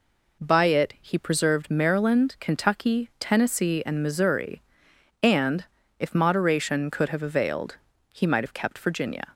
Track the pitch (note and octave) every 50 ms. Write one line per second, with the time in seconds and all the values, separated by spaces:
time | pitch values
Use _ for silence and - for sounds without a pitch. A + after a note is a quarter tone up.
0 | _ _ _ _ _ _ _ _ D#3 D3 E3 E3 F3 F3 D#3 D3 D3 - - _
1 | _ - - E3 - - D#3+ - - D#3 D#3 D3+ D3+ - D#3 D3+ D#3 E3 F#3 G3
2 | G#3 A3+ A#3 A#3+ C4 C4+ - _ - - D#3 - - G3+ G#3 - - A#3 A3+ A#3+
3 | A#3 - _ _ - - G#3 G#3+ A#3+ A#3+ - - F3+ E3+ E3 D#3+ - - D#3 D3+
4 | D3+ D3+ D3 D#3+ F#3+ F#3+ D3 - - - - - _ _ _ _ _ _ _ _
5 | _ _ _ _ - A#3 G#3 C#3+ C3+ C3+ C#3+ F3+ F3+ _ _ _ _ _ _ _
6 | - - - E3+ E3 E3+ F3+ G3 F#3 E3+ D#3 D3+ - - D3 C#3+ C#3+ D3 - -
7 | D#3 C#3+ - D3+ D#3 D3 D3+ C#3+ A2 D#2 D2 D#2 - - - _ _ _ _ _
8 | _ _ _ - F#3+ E3+ C3+ A2+ A2+ - _ - - - _ - - F3+ E3 -
9 | D3 G#2+ - G1+ G1+ - -